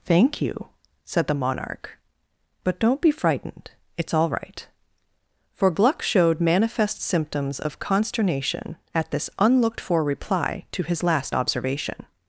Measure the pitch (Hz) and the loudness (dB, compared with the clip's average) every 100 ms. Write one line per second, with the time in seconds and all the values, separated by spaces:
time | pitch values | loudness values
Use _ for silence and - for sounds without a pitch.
0 | - 170 269 - 139 - - _ _ _ | 4 4 4 2 -4 -4 -12 _ _ _
1 | - - 127 143 131 131 - - - - | -4 -2 0 0 -2 -4 -8 -10 -14 -18
2 | _ _ _ _ _ _ 185 180 226 277 | _ _ _ _ _ _ -4 0 0 4
3 | 320 - 170 170 - - - _ _ - | 2 2 0 0 -4 -12 -20 _ _ -8
4 | - 156 160 127 - - - _ _ _ | 0 0 2 -2 -6 -16 -18 _ _ _
5 | _ _ _ _ _ _ 190 160 233 - | _ _ _ _ _ _ 0 4 2 2
6 | - 202 170 156 170 180 226 - 208 - | 0 2 4 2 2 2 2 0 -2 -2
7 | - 170 151 147 139 139 151 - - 196 | -2 -2 0 -4 -4 -4 -8 -8 -2 0
8 | 220 - 196 139 - - - 160 _ 165 | 0 0 0 0 -4 -6 -8 -12 _ -4
9 | - 151 - - 220 254 226 - - 170 | -2 -4 -6 0 4 4 2 -2 0 0
10 | 147 139 - 185 - - - - 170 170 | 2 -2 -2 -2 0 -4 -8 -6 -2 0
11 | 175 156 - 127 143 127 131 139 - - | 0 0 0 -2 -2 -2 -2 -4 -6 -10
12 | - _ | -16 _